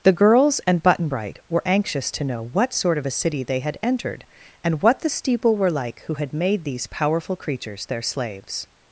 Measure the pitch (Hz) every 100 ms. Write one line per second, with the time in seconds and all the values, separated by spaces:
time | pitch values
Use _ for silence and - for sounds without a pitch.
0 | 190 175 208 240 294 - - 180 185 -
1 | 160 127 104 - _ 165 180 196 196 139
2 | - - 139 120 117 151 247 - 180 156
3 | 135 - - 147 127 131 147 147 233 254
4 | 120 - - - - - 170 156 202 262
5 | 311 - - 240 233 214 185 151 120 -
6 | - 147 143 151 180 202 151 123 - -
7 | 151 165 - 185 - 131 110 101 - 120
8 | - 139 120 98 - - - _ _